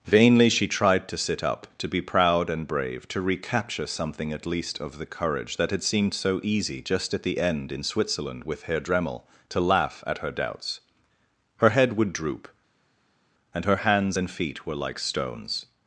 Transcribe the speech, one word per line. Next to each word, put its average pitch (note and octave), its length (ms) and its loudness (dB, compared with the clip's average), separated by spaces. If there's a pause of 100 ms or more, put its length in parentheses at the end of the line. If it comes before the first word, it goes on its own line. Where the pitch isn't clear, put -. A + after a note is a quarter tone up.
Vainly A#2 440 8
she G#2+ 180 0
tried F#2+ 400 2
to F2+ 100 -8
sit D#2+ 260 -2
up, C#2 240 -2 (100)
to - 100 -6
be F2 140 0
proud F2 480 2
and D#2+ 180 -4
brave, C2 420 -4
to G2 120 -4
recapture F#2 640 -2
something D2+ 480 -6
at D2+ 140 -8
least E2+ 320 -4
of C#2+ 180 -8
the D#2 80 -8
courage C#2+ 520 -4
that E2 140 0
had G2 120 -4
seemed G2+ 300 0
so F#2+ 300 0
easy G2+ 380 -2
just - 320 -2
at F#2+ 100 -4
the F2+ 160 -2
end D2+ 320 0
in C#2 120 -6
Switzerland - 600 -4
with D2 200 -6
Herr D#2+ 160 -2
Dremmel D#2 460 -2 (240)
to - 100 -2
laugh F2+ 480 2
at D2+ 120 -4
her D2+ 120 -6
doubts. - 480 -6 (800)
Her A2+ 120 6
head A2+ 300 4
would G2+ 160 2
droop, D2 340 -6 (1040)
and F2+ 120 -6
her G2 120 4
hands G2+ 400 2
and F#2 160 -2
feet D2 360 -6
were D#2 100 -4
like C#2 220 -6
stones. A#1 680 -6 (200)